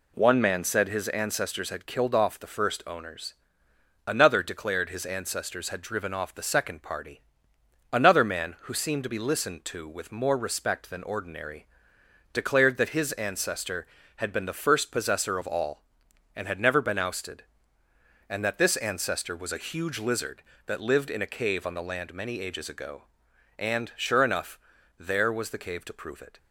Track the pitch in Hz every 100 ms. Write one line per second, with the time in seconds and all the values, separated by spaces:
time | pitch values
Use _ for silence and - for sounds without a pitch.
0 | _ - 113 127 107 90 87 113 98 104
1 | 101 104 107 - 95 - 90 90 - -
2 | 123 120 101 - - - 104 - - 85
3 | 82 78 - _ _ _ _ _ _ _
4 | - 110 147 113 90 95 107 92 87 90
5 | 90 95 92 92 - 90 - 92 - 110
6 | 98 95 90 - - 147 - 82 - 76
7 | 76 71 _ _ _ _ _ _ _ 120
8 | 156 170 110 90 82 - - - - 147
9 | 127 113 110 156 - 85 - 90 80 85
10 | - 110 135 135 117 - 113 95 - 90
11 | - 104 87 80 76 76 _ _ _ _
12 | _ _ _ - - 135 131 123 117 156
13 | 143 - 104 95 - 87 - 90 - -
14 | - - 107 104 92 - - 147 - 123
15 | 113 101 - 92 87 85 76 73 _ _
16 | _ _ _ - 95 92 120 143 117 101
17 | 92 - - - - _ _ _ _ _
18 | _ _ _ 101 104 - 113 - 110 92
19 | - 87 - 85 87 85 - 160 165 110
20 | 110 120 69 - _ - - 107 110 139
21 | 135 85 98 - 110 92 87 87 87 90
22 | 85 87 113 117 95 80 78 71 69 71
23 | _ _ _ _ _ - 107 117 117 -
24 | - 123 131 90 - - _ _ _ _
25 | 85 98 110 113 110 107 - 87 - -
26 | - 71 65 - _